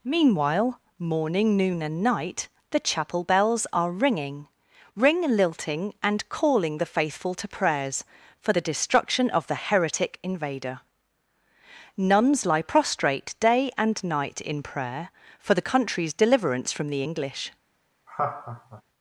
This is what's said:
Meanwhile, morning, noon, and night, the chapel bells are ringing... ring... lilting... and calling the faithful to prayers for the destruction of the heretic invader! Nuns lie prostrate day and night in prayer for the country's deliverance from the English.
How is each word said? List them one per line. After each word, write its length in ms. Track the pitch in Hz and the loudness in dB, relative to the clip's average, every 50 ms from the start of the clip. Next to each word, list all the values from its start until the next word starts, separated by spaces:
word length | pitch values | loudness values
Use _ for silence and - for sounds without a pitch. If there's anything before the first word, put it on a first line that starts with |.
| _ | _
Meanwhile, 760 | 240 294 339 320 262 202 156 143 143 156 185 226 254 247 _ _ _ _ | -2 2 4 6 6 6 4 2 2 2 2 0 0 -2 _ _ _ _
morning, 580 | _ 175 165 160 160 160 156 170 196 220 220 208 | _ -4 -2 0 0 0 0 0 2 2 4 4
noon, 280 | 196 190 185 180 170 156 | 2 2 0 0 -2 -4
and 180 | 151 156 165 | -4 -4 0
night, 480 | 196 247 233 143 147 180 - - - - _ _ _ _ | 0 0 0 0 -4 -6 -8 -10 -10 -10 _ _ _ _
the 80 | - 294 | -2 -2
chapel 440 | - - - 165 151 - - 175 175 | -2 0 -2 -2 -4 -2 -2 -4 2
bells 440 | - 185 190 208 220 233 220 - - | 4 4 4 4 4 2 0 -2 -2
are 200 | - 175 170 175 | 0 0 0 0
ringing... 560 | 175 185 254 285 220 160 139 139 143 143 147 _ _ _ _ _ _ - - - _ | 0 0 0 2 2 0 -4 -6 -8 -12 -14 _ _ _ _ _ _ -20 -20 -16 _
ring... 260 | 196 240 285 320 359 | 4 4 4 4 4
lilting... 720 | 349 294 233 202 190 170 160 - - 160 151 156 190 208 - _ | 2 2 4 4 4 2 2 -4 -6 -4 -4 -4 -4 -8 -6 _
and 260 | - 208 208 208 - | 0 0 0 0 -4
calling 520 | _ - - - 302 269 220 170 156 151 156 | _ -4 0 2 4 4 4 2 0 -2 -2
the 80 | 170 | -4
faithful 480 | - - 170 156 156 - - - 180 180 | -2 0 -2 -2 -2 -4 -6 -6 -6 -6
to 120 | - - | -6 -10
prayers 560 | - - - 196 170 151 143 135 135 135 - - _ - - - - _ _ | -12 -4 0 0 2 2 0 -2 -4 -6 -8 -10 _ -20 -20 -20 -20 _ _
for 120 | - - | -2 0
the 120 | 196 175 | 0 2
destruction 680 | 160 - 151 - - - - 247 - - - - 254 247 | 0 -2 -4 -4 -2 2 2 2 2 2 0 0 0 2
of 160 | - 170 - | 2 0 0
the 80 | - 147 | 0 -6
heretic 600 | - - - 208 190 170 156 - - 185 - - _ - | -6 0 2 2 2 2 2 0 -2 -4 -4 -4 _ -8
invader! 560 | 185 185 170 151 143 139 135 - 127 131 131 _ _ _ _ _ _ _ _ _ _ _ _ _ _ _ _ _ - - - - - _ | -8 -6 -6 -6 -8 -6 -6 -8 -8 -8 -10 _ _ _ _ _ _ _ _ _ _ _ _ _ _ _ _ _ -20 -20 -20 -20 -14 _
Nuns 480 | - 190 190 196 208 233 269 294 247 - | -2 2 4 4 4 6 4 2 2 2
lie 160 | 180 156 156 | 0 0 0
prostrate 760 | 165 - - 302 285 - - - - 147 139 - _ - - _ | 0 4 4 4 4 4 -4 0 0 0 0 -2 _ -14 -6 _
day 320 | - 226 240 254 277 254 - | 2 4 4 4 0 -2 -2
and 240 | - 214 220 214 - | 0 0 0 0 -2
night 380 | - 175 156 143 139 - - - | -2 -2 -2 -2 -4 -4 -8 -10
in 240 | - - 156 147 139 | -8 -6 -6 -6 -8
prayer 460 | - - 147 131 123 123 147 170 - _ _ - - - | -8 -8 -6 -6 -6 -6 -8 -10 -12 _ _ -20 -20 -20
for 160 | _ _ - 202 | _ _ 2 2
the 80 | 175 | 2
country's 520 | - - - 262 233 - - - 170 156 - | 2 0 0 0 0 0 -4 -4 -4 -4 0
deliverance 580 | - 214 233 254 247 196 147 123 127 - - | 0 4 4 4 2 2 0 -2 -2 -4 -6
from 160 | - - 156 | -6 -4 -4
the 160 | 147 143 139 | -4 -4 -4
English. 500 | 135 151 165 160 139 139 - - - - - _ _ _ _ _ _ _ _ _ _ - - - 147 143 - - - 120 117 117 _ _ 110 107 _ _ _ _ | -4 -4 -4 -6 -6 -6 -8 -10 -12 -12 -14 _ _ _ _ _ _ _ _ _ _ -14 -6 -4 -4 -4 -4 -10 -12 -14 -14 -14 _ _ -20 -20 _ _ _ _